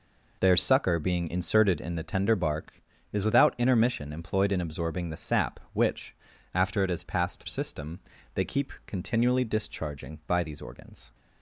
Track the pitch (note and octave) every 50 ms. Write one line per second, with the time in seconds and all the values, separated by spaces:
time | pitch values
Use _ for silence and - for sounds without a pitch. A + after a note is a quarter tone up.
0 | _ _ _ _ _ _ _ _ - F#2 F2+ F2 - - C3 C#3+ - F#2+ E2+ E2
1 | D2+ F#2 F2 F2 F2 D#2+ - F2+ F2 - - G#2+ G#2+ G2+ F2 D2 A#1+ E2 E2+ E2
2 | D#2 - - F#2+ G2 G2 A2+ F#2 E2+ D#2 D2+ D#2 - - - - _ _ _ _
3 | _ _ - G#2 F#2+ A2 G#2 A#2+ C#3+ D3+ - - A#2+ B2+ B2+ A2+ A2+ B2 - -
4 | D2 C#2+ D2+ D#2+ - - - F#2+ G2 F#2+ F#2+ F2+ F2 D#2+ D#2+ E2+ E2 E2 D2+ F2+
5 | F2 E2 D#2+ - - - A#2+ A2 D#2+ - - - - - - G2+ A#2 G#2+ G#2+ -
6 | - - - _ _ - - - _ - - F#2 F#2+ - - G2+ G2 F2 F2 E2
7 | - - - F2+ F2 F2 - - - - - - - - - - D2 D#2 E2 -
8 | _ - - - - - _ - F#2+ - - C#3 C#3+ - - - _ - - F#2
9 | F2 - - A2+ A#2+ B2 B2+ C3 B2+ A2+ A2+ G#2+ - - - - - D2+ D2 C#2
10 | - C2 D#2 D#2 _ - F2+ F2+ F2 D#2 D2+ D2 D2 A#1+ B1+ - - - - -
11 | - - _ _ _ _ _ _